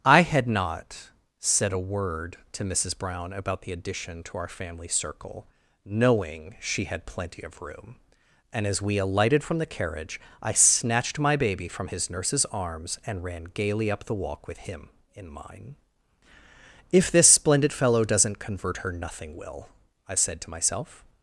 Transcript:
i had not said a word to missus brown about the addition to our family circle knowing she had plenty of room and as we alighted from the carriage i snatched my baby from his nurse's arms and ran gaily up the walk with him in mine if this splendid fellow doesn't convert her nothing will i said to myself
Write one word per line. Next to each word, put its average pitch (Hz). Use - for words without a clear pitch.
i 151
had 147
not 92
said -
a 95
word 92
to -
missus 92
brown 90
about 95
the 92
addition 87
to -
our 87
family 85
circle -
knowing 98
she -
had 87
plenty -
of -
room 80
and 107
as 101
we 101
alighted 101
from 165
the 160
carriage 80
i 107
snatched -
my 147
baby 98
from 90
his 92
nurse's 92
arms 85
and 95
ran 87
gaily 104
up 101
the 117
walk 76
with 82
him 76
in 95
mine 98
if 180
this 170
splendid 143
fellow 117
doesn't 104
convert 95
her 90
nothing 82
will 73
i 95
said 85
to -
myself -